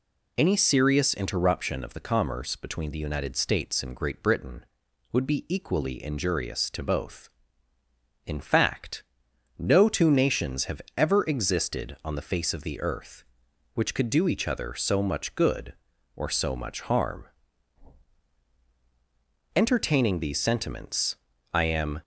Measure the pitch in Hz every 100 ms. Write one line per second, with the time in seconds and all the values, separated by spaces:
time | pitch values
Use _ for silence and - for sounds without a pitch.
0 | _ _ _ - 160 202 - 135 135 139
1 | 135 - 95 92 90 87 - 69 58 -
2 | - 113 78 62 67 - - - 78 76
3 | 76 73 69 67 - 95 - - 64 64
4 | 73 - 110 113 65 62 - _ _ _
5 | _ 127 135 147 - 131 - 87 67 64
6 | 69 73 90 80 58 57 - - 71 87
7 | - - - _ _ _ _ _ _ _
8 | _ _ - 76 - 160 120 - - -
9 | _ _ _ _ _ - 87 156 214 -
10 | 165 135 135 - 76 65 - - - -
11 | 156 202 - 139 92 90 - 69 57 71
12 | 76 73 - 90 - 82 78 71 85 64
13 | - - _ _ _ _ _ - 107 -
14 | 123 139 190 98 - 67 60 60 - 98
15 | 101 78 - - 165 55 - - _ _
16 | _ - 73 - 78 64 55 - - 123
17 | 58 - - _ _ _ _ _ - -
18 | _ _ _ _ _ _ _ _ _ _
19 | _ _ _ _ _ - 226 247 - 147
20 | 117 90 76 71 - 117 82 57 52 -
21 | - - _ _ _ 85 82 80 76 76